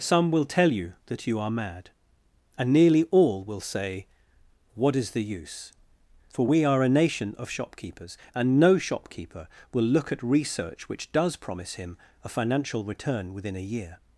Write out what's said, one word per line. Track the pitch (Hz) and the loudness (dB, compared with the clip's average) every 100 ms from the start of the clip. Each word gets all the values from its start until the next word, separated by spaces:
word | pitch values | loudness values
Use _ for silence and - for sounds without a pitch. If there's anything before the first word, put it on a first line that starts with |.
Some | - 170 170 | 4 4 4
will | 160 | 2
tell | 143 - 175 | 2 4 4
you | 107 87 - | 2 -6 -12
that | _ 117 - | _ -8 -4
you | 110 | -2
are | 107 | -2
mad, | 113 104 87 - _ _ _ _ _ _ - | -4 -6 -10 -18 _ _ _ _ _ _ -4
and | 123 | 2
nearly | 147 170 156 165 | 6 6 6 4
all | 185 151 95 | 4 4 2
will | 98 101 | -6 -8
say, | - - 98 95 - _ _ _ _ _ _ - | -6 -4 -4 -6 -12 _ _ _ _ _ _ 0
"What | 139 | 0
is | 135 110 | 0 -2
the | 120 | -4
use?" | 107 95 85 - - _ _ _ _ _ _ | -4 -8 -12 -16 -18 _ _ _ _ _ _
For | - | -2
we | 123 160 147 | 2 4 4
are | 135 | 4
a | 131 | 4
nation | 139 160 - 104 - | 4 2 0 -8 -8
of | 127 | -10
shopkeepers, | - 123 - 90 - 87 - - | -8 -10 -10 -14 -14 -18 -18 -10
and | 123 127 135 | -2 2 6
no | 170 185 | 6 6
shopkeeper | - 123 - - 82 90 80 - - | 2 -8 -8 -16 -14 -14 -18 -20 -6
will | 123 113 | -2 2
look | 151 143 | 0 0
at | 135 | -6
research | 120 143 143 - 82 - - | 0 0 0 -6 -8 -10 -12
which | 101 - | -12 -4
does | 151 180 - | -2 -2 -4
promise | - 90 87 - | -10 -10 -10 -12
him | 90 87 _ _ - | -12 -14 _ _ -8
a | |
financial | - 117 135 139 113 | -4 0 0 -2 -6
return | 101 101 - 120 92 95 | -6 -6 -4 -4 -6 -10
within | 101 95 | -8 -8
a | |
year. | 98 117 87 82 _ | -8 -8 -10 -18 _